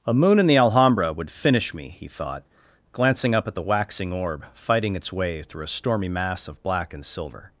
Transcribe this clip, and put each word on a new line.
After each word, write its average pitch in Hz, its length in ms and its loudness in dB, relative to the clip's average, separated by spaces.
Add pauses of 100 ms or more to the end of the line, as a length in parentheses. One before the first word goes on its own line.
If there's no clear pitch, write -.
"A 117 80 0
moon 180 260 6
in 185 80 4
the 147 100 6
Alhambra 117 560 4
would 80 180 -8
finish - 420 0
me," 82 160 -14
he 87 180 -18
thought, 71 360 -10 (480)
glancing 127 420 2
up 110 140 0
at 101 80 -10
the 92 60 -6
waxing 98 520 -2
orb 87 400 -4
fighting 110 420 -2
its 85 160 -8
way 90 300 -4
through 78 220 -12
a 76 40 -8
stormy 104 420 -2
mass 90 380 -4
of - 140 -16
black 90 320 -4
and 73 120 -14
silver. 71 440 -8 (100)